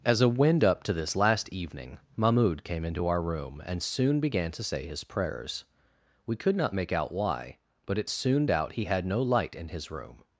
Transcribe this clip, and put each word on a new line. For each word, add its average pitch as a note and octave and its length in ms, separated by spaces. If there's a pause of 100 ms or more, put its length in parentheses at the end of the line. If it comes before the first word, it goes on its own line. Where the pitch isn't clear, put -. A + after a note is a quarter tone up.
As A#2 160
a B2 80
wind C#3 360
up F#2+ 200
to G#2 100
this D#2+ 220
last G#2+ 380
evening C#2+ 460 (160)
Mahmoud A2 480
came E2 200
into E2 220
our E2+ 160
room D2 460
and F2 160
soon C#3 360
began G#2+ 340
to - 100
say C#2+ 240
his D2+ 160
prayers; - 640 (600)
we A2+ 100
could G3 200
not D#3+ 180
make F#2+ 180
out D#2+ 200
why, D2+ 460 (280)
but G2 140
it G#2 100
soon C#3 400
out D#2+ 300
he G#2 60
had F#2 200
no G2+ 160
light A#2+ 320
in E2 140
his D#2+ 240
room. A#1 320 (160)